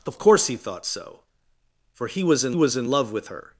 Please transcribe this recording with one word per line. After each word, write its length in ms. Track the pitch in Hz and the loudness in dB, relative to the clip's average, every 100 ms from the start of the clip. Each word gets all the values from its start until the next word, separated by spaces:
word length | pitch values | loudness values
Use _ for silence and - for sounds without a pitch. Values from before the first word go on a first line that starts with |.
Of 120 | - - | -12 2
course 300 | 208 208 - | 4 6 2
he 80 | |
thought 300 | 117 - 90 | -6 -10 -10
so, 340 | - 101 85 - _ _ _ _ _ _ _ | -10 -10 -14 -20 _ _ _ _ _ _ _
for 140 | _ 117 | _ -8
he 160 | 190 | -2
was 200 | 180 139 | 2 2
in 140 | 131 | 2
was 200 | 147 143 123 | 2 2 0
in 140 | 120 | -2
love 240 | 139 117 | -2 -2
with 160 | 107 - | -6 -8
her. 220 | 85 - | -18 -18